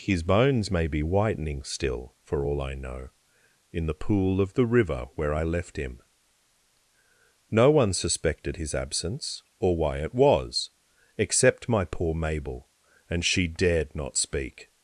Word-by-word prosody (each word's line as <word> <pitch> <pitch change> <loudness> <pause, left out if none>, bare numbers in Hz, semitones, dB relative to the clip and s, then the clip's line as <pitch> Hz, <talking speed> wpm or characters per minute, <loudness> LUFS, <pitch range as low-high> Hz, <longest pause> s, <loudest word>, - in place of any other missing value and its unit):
His 95 -5 0
bones 110 +3 +3
may 85 -3 +1
be 75 0 -2
whitening 80 -5 -1
still, 65 +1 -5
for 70 - -3
all 70 0 -2
I 65 0 -6
know, 65 -1 -11 0.6
in 85 -1 -4
the 80 - -2
pool 95 +3 0
of 100 -1 0
the 130 - +3
river 120 0 +1
where 75 -1 -2
I 75 +1 -1
left 85 +2 -4
him. 60 -5 -8 1.5
No 115 +5 +7
one 135 -10 +5
suspected 70 -4 -1
his 80 -3 -6
absence, 65 +1 -4 0.2
or 90 -2 +2
why 75 -4 -1
it 80 - -6
was, 125 - +3 0.5
except - - +4
my - - +2
poor 80 -3 -4
Mabel, 75 -5 -6 0.4
and 85 +1 -2
she 95 -2 +4
dared 85 0 0
not - - -3
speak. - - -2
80 Hz, 155 wpm, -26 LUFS, 70-95 Hz, 1.5 s, No